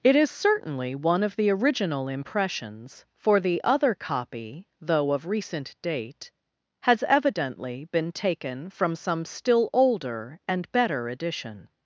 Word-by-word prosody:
It 260 +3 +8
is 300 0 +5
certainly 140 - 0
one 165 +6 +2
of 210 -1 -1
the 210 -2 +3
original 195 - +1
impressions, 135 - -5
for 210 -2 +4
the 180 -2 0
other 270 0 +4
copy, 125 - -7
though 155 -4 +1
of 140 +3 -2
recent 180 -9 -4
date, 150 - -6 0.5
has 245 -3 +5
evidently 145 - +1
been 165 0 -1
taken 165 -3 -4
from 175 -4 0
some 165 -1 -3
still 235 +5 +2
older 155 - +1
and 185 -1 -2
better 160 - +1
edition. 120 - -6
170 Hz, 135 wpm, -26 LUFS, 135-210 Hz, 0.5 s, It